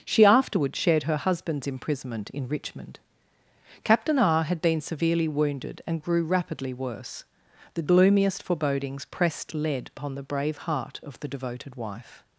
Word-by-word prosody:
She 215 - +7
afterwards 205 - +5
shared 160 -5 +3
her 155 +2 0
husband's 165 -4 -2
imprisonment 130 -5 -5
in 135 -1 -5
Richmond. 150 +3 -7 0.8
Captain 230 +7 +4
R 165 -8 +4
had 165 0 -3
been 160 -2 +2
severely 165 +2 0
wounded 145 -3 -2
and 165 -2 -2
grew 170 +1 +1
rapidly 160 -7 -2
worse. 125 -3 -7 0.5
The 165 - -3
gloomiest 190 +4 +5
forebodings 140 -5 -2
pressed 170 -3 -2
lead 150 -4 -2
upon 145 -1 -7
the 140 - -8
brave 145 +2 -3
heart 145 -4 -4
of 140 -5 -13
the 145 - -6
devoted 130 0 -8
wife. 115 -1 -10
150 Hz, 150 wpm, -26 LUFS, 135-170 Hz, 0.8 s, She